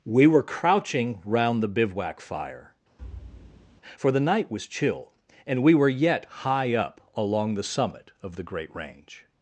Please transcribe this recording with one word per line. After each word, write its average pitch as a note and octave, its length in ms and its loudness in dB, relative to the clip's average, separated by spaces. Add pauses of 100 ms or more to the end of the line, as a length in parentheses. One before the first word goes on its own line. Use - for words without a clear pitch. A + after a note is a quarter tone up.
We A#2+ 200 6
were D#3 160 6
crouching B2 800 -2
round A#2 380 2
the A2 60 0
bivouac G2 540 -2
fire, - 520 -10 (1200)
for C3+ 140 2
the C3 80 2
night F3+ 320 0
was G#2 160 -6
chill, - 440 -4 (320)
and B2+ 200 -2
we D#3+ 100 8
were C#3 160 4
yet C3+ 360 0
high C3+ 500 -2
up - 260 -4 (140)
along G#2+ 400 0
the G2+ 80 -4
summit - 480 -4 (100)
of F2+ 140 -12
the F#2 80 -10
great E2 320 -10
range. C#2+ 500 -16 (160)